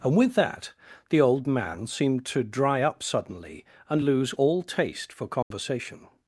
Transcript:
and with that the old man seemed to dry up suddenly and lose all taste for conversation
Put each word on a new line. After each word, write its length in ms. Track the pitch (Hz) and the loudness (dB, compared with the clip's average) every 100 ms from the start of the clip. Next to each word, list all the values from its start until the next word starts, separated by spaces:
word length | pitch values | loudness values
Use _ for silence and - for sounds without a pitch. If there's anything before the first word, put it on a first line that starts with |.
and 140 | 131 175 | 4 4
with 180 | 254 | 4
that 380 | 220 175 - - _ - - _ | 2 0 -2 -14 _ -20 -20 _
the 120 | 156 | 4
old 260 | 131 135 131 | 6 4 0
man 400 | 131 92 87 113 | -2 -2 -8 -10
seemed 380 | - 139 131 131 | 0 0 0 -2
to 160 | 139 | -4
dry 380 | 113 127 139 135 | -2 0 0 2
up 220 | 147 - | 0 -2
suddenly 640 | - 120 - 90 80 80 _ - - | -4 -4 -4 -14 -14 -18 _ -20 -2
and 160 | 151 | 0
lose 300 | 143 131 131 | 2 2 0
all 300 | - 139 180 | 2 2 2
taste 500 | 175 - 120 - - | -2 -2 -2 -4 -14
for 160 | - 110 | -12 -6
conversation 800 | - 120 101 - 127 - 123 - _ | -4 -4 -8 -6 -6 -8 -16 -20 _